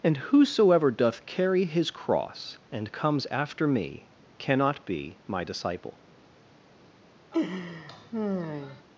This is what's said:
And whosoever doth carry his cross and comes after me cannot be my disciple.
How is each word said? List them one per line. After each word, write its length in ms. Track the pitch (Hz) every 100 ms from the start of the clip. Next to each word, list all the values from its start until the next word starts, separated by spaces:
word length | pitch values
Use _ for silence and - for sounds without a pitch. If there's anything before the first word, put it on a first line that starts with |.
And 140 | 170 143
whosoever 720 | - 285 277 - 202 170 147
doth 340 | 113 120 -
carry 400 | - - 185 185
his 260 | 185 160 160
cross 640 | - - 85 55 - - - _
and 200 | 117 104
comes 340 | - 151 147 -
after 400 | 127 147 - 156
me 420 | 127 73 - - _ - _
cannot 480 | - 135 139 147
be 340 | - 80 73 - -
my 160 | 95
disciple. 580 | 80 - 92 87 - - _ - _ _ _ _ _ _ - _ _ _ _ 330 - 185 175 165 156 - - 226 208 190 165 147 139 135 _